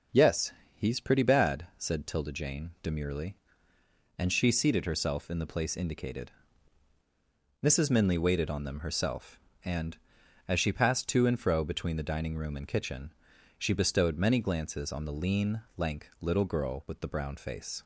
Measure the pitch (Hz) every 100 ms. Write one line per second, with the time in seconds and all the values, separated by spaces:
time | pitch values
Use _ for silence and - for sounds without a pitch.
0 | _ 120 147 - - - - _ 104 120
1 | - 135 120 139 87 69 85 _ - 80
2 | - 85 73 69 69 69 85 85 80 78
3 | 73 71 82 - _ _ _ _ _ _
4 | _ - 92 - 123 113 151 107 82 78
5 | - 73 - 85 78 82 80 - 87 78
6 | 67 64 62 _ _ _ _ _ _ _
7 | _ _ _ _ _ _ 143 151 143 120
8 | 98 85 87 90 78 73 71 71 80 -
9 | 73 64 - - _ _ 92 87 82 -
10 | _ _ _ _ - 90 107 - 120 131
11 | - 123 123 120 - 80 78 82 87 80
12 | 78 78 80 80 78 71 - 110 - 65
13 | 71 _ _ _ _ _ - 98 92 -
14 | 85 80 101 123 98 82 76 73 73 71
15 | 76 73 90 101 104 110 - - 82 76
16 | - _ 82 90 98 80 67 67 - 78
17 | 76 78 71 71 - 58 - -